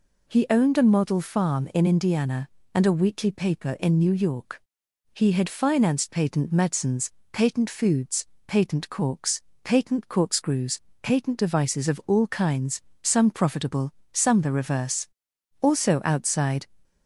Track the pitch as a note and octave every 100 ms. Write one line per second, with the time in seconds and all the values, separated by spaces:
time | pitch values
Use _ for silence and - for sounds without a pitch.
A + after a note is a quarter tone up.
0 | _ _ _ A#3 A#3 A3+ C4+ C#4+ A#3+ G3+
1 | G3 F#3+ - G#3+ F3+ C3+ C3+ E3+ F3 F3
2 | F#3 E3 C3+ C3 C#3 - _ F#3 G3 E3
3 | F#3+ - G#3 F#3+ F#3+ E3 C#3 C3 F3 E3
4 | E3+ F#3+ F#3+ B2+ - - _ _ _ _
5 | _ - G#3+ F#3 F#3 - C4+ D4+ G3 C#3+
6 | - E3 D3+ D3 C#3+ E3 F3+ - C3+ B2+
7 | - - _ - A#3 - A3 - G#3+ C#3+
8 | C3 - - - - G#3 F#3+ D3+ - -
9 | C#3 C3+ - - - - - B3 - B3+
10 | - F#3+ D#3+ - - C3 B2+ - - -
11 | - C4 C4 A#3+ F#3+ D#3+ C#3+ C#3+ C#3+ D3
12 | - G3+ A3+ - F3+ C3+ C3+ - - -
13 | - A#3 A3+ - E3 D3+ C#3+ C#3+ C3+ -
14 | _ - C4 A3 D#3 C#3 C3+ C3+ B2+ -
15 | - _ _ _ _ _ C#4 D4+ - D3+
16 | - D3 - - C#3 C3+ - - _ _